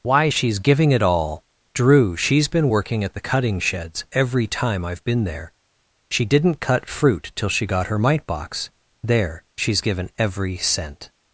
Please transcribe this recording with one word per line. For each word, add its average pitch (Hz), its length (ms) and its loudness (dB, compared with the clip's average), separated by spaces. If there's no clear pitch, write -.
"Why, 143 280 2
she's 113 300 -2
giving 143 340 4
it 113 100 4
all! 82 400 0
Drew, 123 420 4
she's 143 320 0
been 156 240 0
working 107 340 0
at 95 120 -4
the - 60 -10
cutting 120 380 0
sheds - 540 -6
every 127 340 0
time 101 380 -2
I've 87 200 -8
been 120 200 0
there. 80 280 -8
She - 140 -2
didn't 147 360 2
cut - 260 0
fruit - 480 0
till 104 140 -4
she - 160 -2
got 92 220 -2
her 107 100 -4
mite 131 300 0
box. - 420 -8
There, 110 400 0
she's 104 240 -2
given 92 380 -4
every 95 380 -2
cent!" - 540 -6